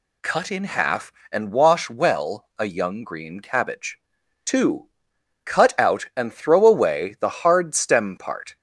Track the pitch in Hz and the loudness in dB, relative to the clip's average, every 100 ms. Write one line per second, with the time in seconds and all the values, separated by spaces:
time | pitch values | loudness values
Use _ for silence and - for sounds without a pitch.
0 | _ _ - 160 180 190 196 - 73 98 | _ _ -8 -8 -6 -8 -6 -2 -2 -2
1 | - _ - 107 107 113 160 170 - 117 | -6 _ -10 -8 -4 4 4 4 -2 -2
2 | 165 85 76 104 _ - 107 87 90 101 | 0 0 -4 -8 _ -8 -6 -4 -4 -6
3 | 113 82 80 95 - 127 - - - - | -12 -12 -12 -16 -4 -2 -2 -6 -12 -14
4 | _ _ _ _ - 262 247 - _ _ | _ _ _ _ -4 0 0 -2 _ _
5 | _ _ _ _ - 180 233 - 104 101 | _ _ _ _ -4 4 4 4 2 0
6 | - - 117 - - 175 226 185 90 73 | -4 -6 -8 -6 2 6 6 6 2 0
7 | 92 - 101 - 170 180 165 - - 123 | -6 -4 -6 0 2 2 0 -6 2 0
8 | 101 90 - 50 - - | 0 -8 -10 -12 -14 -20